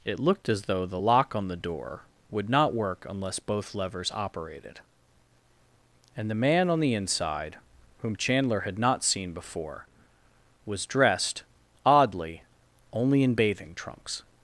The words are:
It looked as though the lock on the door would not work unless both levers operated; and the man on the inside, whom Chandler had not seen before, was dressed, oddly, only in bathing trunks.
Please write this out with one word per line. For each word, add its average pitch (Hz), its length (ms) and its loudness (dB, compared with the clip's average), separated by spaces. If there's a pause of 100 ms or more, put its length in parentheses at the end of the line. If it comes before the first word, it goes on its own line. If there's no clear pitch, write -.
It 104 160 -4
looked 165 300 0
as 101 140 0
though 95 220 0
the 92 120 -6
lock 113 400 4
on 98 120 -2
the 90 100 -6
door 71 460 -8 (280)
would 104 180 -4
not 143 240 2
work 110 360 -4
unless 95 280 -6
both - 360 -4
levers 92 420 -4
operated; 82 640 -8 (1400)
and 107 140 -4
the 110 120 -2
man 175 280 4
on 165 100 2
the 139 140 2
inside, 78 640 -4 (440)
whom 110 140 -4
Chandler 127 460 0
had 98 160 -6
not 120 260 0
seen 92 300 -2
before, 80 540 -10 (800)
was 104 200 -6
dressed, - 560 2 (440)
oddly, 95 580 4 (500)
only 135 300 4
in 127 100 4
bathing 104 400 0
trunks. - 500 -12 (200)